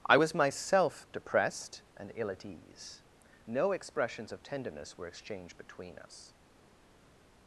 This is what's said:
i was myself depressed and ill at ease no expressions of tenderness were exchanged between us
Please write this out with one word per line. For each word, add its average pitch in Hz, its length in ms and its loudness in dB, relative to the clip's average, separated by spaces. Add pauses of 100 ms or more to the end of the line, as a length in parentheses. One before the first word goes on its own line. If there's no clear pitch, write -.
i 123 100 10
was 160 180 6
myself 160 760 2
depressed - 680 0 (160)
and 101 180 -12
ill 110 140 -2
at 95 160 -8
ease - 580 -16 (440)
no 143 240 2
expressions 123 600 -4
of 98 120 -12
tenderness 98 520 -8
were 87 120 -10
exchanged 90 500 -12
between - 400 -14
us - 360 -20 (1120)